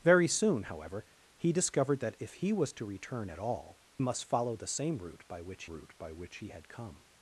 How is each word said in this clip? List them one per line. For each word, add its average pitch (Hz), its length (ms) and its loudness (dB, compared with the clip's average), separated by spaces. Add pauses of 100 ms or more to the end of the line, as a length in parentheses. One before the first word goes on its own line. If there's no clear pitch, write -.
Very 175 240 10
soon, 165 360 2
however, 82 420 -8 (320)
he 170 160 2
discovered 143 460 2
that 110 200 -4
if - 160 -10
he 190 160 0
was 185 220 2
to 120 120 -8
return 101 440 -6
at 80 100 -10
all, 110 400 -4 (220)
must 127 240 0
follow 120 300 2
the 98 120 -8
same 151 300 -2
route 87 300 -12
by 87 140 -10
which 90 240 -10
route 82 320 -14
by 80 140 -10
which 85 260 -12
he 110 120 -10
had 82 180 -16
come. - 400 -14 (140)